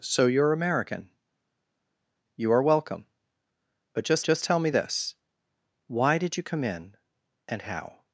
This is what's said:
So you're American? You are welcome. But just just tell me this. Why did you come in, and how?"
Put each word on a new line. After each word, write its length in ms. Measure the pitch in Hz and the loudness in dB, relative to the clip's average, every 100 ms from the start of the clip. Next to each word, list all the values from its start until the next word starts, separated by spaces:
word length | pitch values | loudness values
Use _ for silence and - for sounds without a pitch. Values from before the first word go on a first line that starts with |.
So 220 | - - | -2 2
you're 260 | 127 131 147 | 4 4 2
American? 600 | 160 175 151 101 95 92 _ _ _ _ _ _ _ _ _ _ _ _ - | 2 0 -2 -2 -8 -10 _ _ _ _ _ _ _ _ _ _ _ _ -4
You 160 | 113 | 2
are 100 | 117 | 4
welcome. 420 | 143 156 151 92 - _ _ _ _ _ _ _ _ | 4 2 0 -12 -12 _ _ _ _ _ _ _ _
But 100 | - | -6
just 200 | 107 160 | 0 0
just 200 | - 160 | 2 -2
tell 160 | - 170 | 0 0
me 120 | 160 | 2
this. 480 | 135 - - - - _ _ _ _ _ _ _ | 0 -2 -8 -8 -12 _ _ _ _ _ _ _
Why 300 | 117 135 160 | 0 2 2
did 180 | 175 175 | -2 -6
you 80 | |
come 180 | - 160 | -6 -4
in, 340 | 123 87 85 _ _ _ _ _ - | -4 -4 -12 _ _ _ _ _ -10
and 140 | 110 | -8
how?" 400 | - 85 - - _ | -6 -10 -10 -20 _